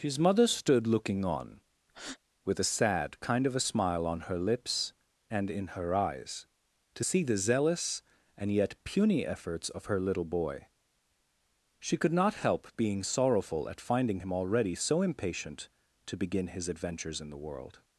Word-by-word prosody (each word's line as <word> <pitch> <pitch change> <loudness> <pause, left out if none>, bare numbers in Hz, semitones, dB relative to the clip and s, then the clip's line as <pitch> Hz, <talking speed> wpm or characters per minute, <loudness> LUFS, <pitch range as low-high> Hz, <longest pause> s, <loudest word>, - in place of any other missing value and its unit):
His 145 -3 -2
mother 195 +9 +7
stood 120 - +4
looking 110 -3 +1
on, 75 -10 -4 0.8
with - - -1
a - - +3
sad - - +1
kind 125 +3 +2
of 130 - -3
a 130 - +2
smile 85 -2 +1
on 85 +1 -4
her 90 - -2
lips 90 - 0 0.4
and 100 -2 -1
in 100 -4 -6
her 90 -1 -2
eyes, 100 - -2 0.5
to 115 - -4
see 185 +10 +3
the 115 -9 +1
zealous 135 - +2 0.3
and 100 0 -4
yet 100 -1 +2
puny 205 +1 +3
efforts 85 -2 -5
of - - -11
her 100 -3 0
little 95 -2 -1
boy. 85 0 -4 1.1
She 170 - -1
could 175 -2 +2
not 205 +4 +3
help - - +1
being 100 -4 0
sorrowful 130 +5 +1
at - - -10
finding 120 -7 0
him 95 +1 -7
already 95 +1 +1
so 155 +4 +2
impatient 90 - -4 0.4
to - - -7
begin 95 -2 -3
his 90 -2 -5
adventures 80 -3 -5
in 75 -1 -12
the 75 0 -12
world. 75 - -11
100 Hz, 165 wpm, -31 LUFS, 90-130 Hz, 1.1 s, mother